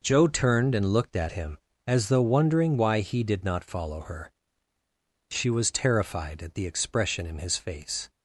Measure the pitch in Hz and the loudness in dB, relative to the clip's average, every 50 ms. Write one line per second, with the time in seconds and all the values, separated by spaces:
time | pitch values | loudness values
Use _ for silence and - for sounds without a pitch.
0 | - - 135 143 170 160 - - - 123 120 117 123 135 127 104 98 98 101 113 | 0 4 4 6 4 4 2 0 2 2 4 4 4 2 2 2 2 2 2 2
1 | 120 _ - 95 80 80 - 92 80 78 76 - _ _ _ _ _ - 123 127 | 0 _ -4 -4 -4 -4 -4 -6 -8 -8 -10 -12 _ _ _ _ _ 0 0 0
2 | 110 - 131 127 123 113 123 143 156 156 160 165 165 165 147 120 110 110 110 107 | 2 2 2 2 4 4 4 4 4 4 2 2 2 2 2 2 2 2 2 0
3 | 101 - - 123 117 104 104 92 92 95 87 90 - - - 90 82 78 76 78 | 0 0 -2 -2 0 0 -2 0 0 -2 -2 -2 -4 -6 -8 -6 -6 -6 -8 -10
4 | 78 - 85 78 80 - _ _ _ _ _ _ _ _ _ _ _ _ _ _ | -10 -10 -12 -12 -12 -16 _ _ _ _ _ _ _ _ _ _ _ _ _ _
5 | _ _ _ _ _ _ - - - 123 117 117 110 - - - - 131 120 110 | _ _ _ _ _ _ -8 -2 -2 0 0 2 0 0 -2 0 2 2 4 2
6 | 95 - - 87 80 76 78 80 85 82 _ 104 95 87 - - - - - 117 | 0 -2 -6 -8 -8 -8 -10 -10 -12 -10 _ -6 -6 -6 -4 -6 -6 -2 -2 -2
7 | 101 - - - 85 82 82 80 92 90 - - - - 82 76 80 - - - | -2 0 -2 -6 -6 -8 -8 -8 -4 -4 -4 -4 -4 -10 -10 -10 -10 -8 -8 -8
8 | - - _ _ | -8 -12 _ _